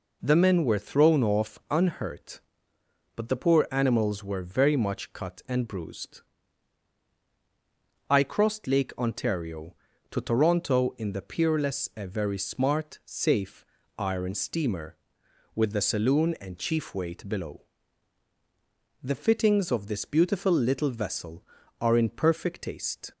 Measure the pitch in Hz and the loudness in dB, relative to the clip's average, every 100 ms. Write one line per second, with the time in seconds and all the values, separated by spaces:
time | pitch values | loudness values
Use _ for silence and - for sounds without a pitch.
0 | _ _ 127 160 185 180 139 104 - 139 | _ _ 2 4 6 4 2 0 0 4
1 | 156 156 110 104 107 - _ 151 185 - | 6 6 4 2 0 -8 _ 2 2 0
2 | 92 73 - - _ _ _ _ _ _ | -8 -8 -16 -20 _ _ _ _ _ _
3 | _ - 113 123 170 165 - 135 135 117 | _ -10 -4 0 4 4 4 2 4 4
4 | 107 101 98 98 90 123 143 147 101 98 | 2 -2 -4 -6 -4 2 2 2 0 -2
5 | - - 92 - - 123 117 95 - 117 | -8 -8 -8 -8 -4 -4 -2 -6 -8 -10
6 | - - _ _ _ _ _ _ _ _ | -14 -16 _ _ _ _ _ _ _ _
7 | _ _ _ _ _ _ _ _ _ _ | _ _ _ _ _ _ _ _ _ _
8 | _ 139 143 - 208 - - 135 135 - | _ 2 2 2 2 0 0 2 0 -2
9 | 117 - 123 90 82 80 80 - _ _ | -2 0 -2 -2 -4 -8 -10 -16 _ _
10 | _ - 120 117 160 175 - 127 127 - | _ -6 0 2 4 2 2 2 0 -2
11 | 107 98 - - 160 156 143 - - - | -4 -4 -6 0 0 2 0 -2 -6 -8
12 | 95 104 104 98 - - 135 151 156 - | -6 -2 -2 -2 -6 0 0 0 -4 -18
13 | - - - 117 95 - _ _ _ - | -14 -2 0 0 -2 -12 _ _ _ -6
14 | 98 92 92 95 - 165 143 87 78 _ | -4 -2 -2 -4 -4 -2 -2 -2 -8 _
15 | _ _ _ _ _ - 110 104 - 107 | _ _ _ _ _ -2 0 0 0 0
16 | 117 143 165 165 95 90 - 160 - - | 2 2 0 -2 -10 -8 -4 -4 -4 -6
17 | 87 85 98 101 80 - _ _ _ _ | -4 -6 -6 -4 -4 -10 _ _ _ _
18 | _ _ _ _ _ _ _ _ _ _ | _ _ _ _ _ _ _ _ _ _
19 | 139 135 - 220 214 208 180 117 101 104 | -6 -2 0 2 2 2 0 -2 -2 -6
20 | - 151 175 185 196 165 117 135 143 117 | -2 0 2 0 0 2 2 0 -2 -2
21 | 98 - 85 85 _ - _ _ 117 117 | -4 -4 -8 -14 _ -20 _ _ 2 4
22 | 113 - 160 160 - - - 80 - - | 2 2 2 2 -4 -6 -10 -6 -8 -8
23 | - _ | -14 _